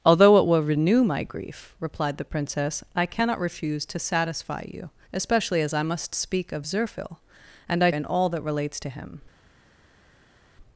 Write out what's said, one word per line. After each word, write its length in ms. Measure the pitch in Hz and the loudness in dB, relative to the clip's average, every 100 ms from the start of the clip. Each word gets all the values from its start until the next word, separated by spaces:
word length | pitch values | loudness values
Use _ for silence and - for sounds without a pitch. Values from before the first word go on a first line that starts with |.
"Although 340 | 165 170 202 208 | 6 8 10 10
it 100 | 175 | 6
will 160 | 165 | 2
renew 400 | 151 151 160 240 | 2 2 4 4
my 200 | 226 143 | 4 0
grief," 500 | - - - - - - | -6 -8 -10 -14 -20 -10
replied 380 | 160 - 147 147 | -10 -4 -4 -4
the 80 | |
Princess, 580 | 147 156 143 - 143 - - | -6 -4 -4 -4 -4 -6 -6
"I 100 | - | -4
cannot 340 | 175 - 233 233 | -2 -2 -2 -2
refuse 460 | 175 - 156 151 | -4 -4 -6 -6
to 140 | - 165 | -6 -8
satisfy 640 | - 165 165 156 - 147 - | -4 -2 -2 -6 -8 -10 -10
you, 220 | - - _ - | -12 -14 _ -10
especially 480 | - - 226 - 170 | -8 0 0 2 0
as 120 | 151 | 0
I 100 | 151 | -2
must 320 | 156 170 - | -2 -4 -6
speak 360 | - - 185 175 | -8 -4 -4 -4
of 140 | 151 | -8
Zirphil, 540 | 151 196 226 - - 165 _ - - - - | -4 -4 -4 -6 -12 -14 _ -20 -20 -20 -4
and 160 | 170 | 2
I 60 | 180 | 2
in 140 | 151 | 2
all 240 | 147 180 185 | -2 0 0
that 120 | 160 | -2
relates 380 | 151 147 147 - | -4 -4 -4 -6
to 80 | 143 | -10
him." 320 | 127 - 143 - _ _ _ _ _ _ _ _ _ _ _ _ - - | -10 -14 -16 -20 _ _ _ _ _ _ _ _ _ _ _ _ -20 -20